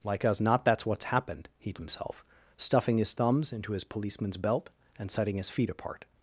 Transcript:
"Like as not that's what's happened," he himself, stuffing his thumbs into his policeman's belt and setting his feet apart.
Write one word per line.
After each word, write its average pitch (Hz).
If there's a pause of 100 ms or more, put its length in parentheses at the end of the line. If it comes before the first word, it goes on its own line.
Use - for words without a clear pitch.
"Like 101
as 107
not 113
that's 113
what's 107
happened," 85 (100)
he 101
himself, - (320)
stuffing 120
his 107
thumbs 127
into 107
his 95
policeman's 101
belt 107 (280)
and 101
setting 104
his 95
feet 120
apart. - (160)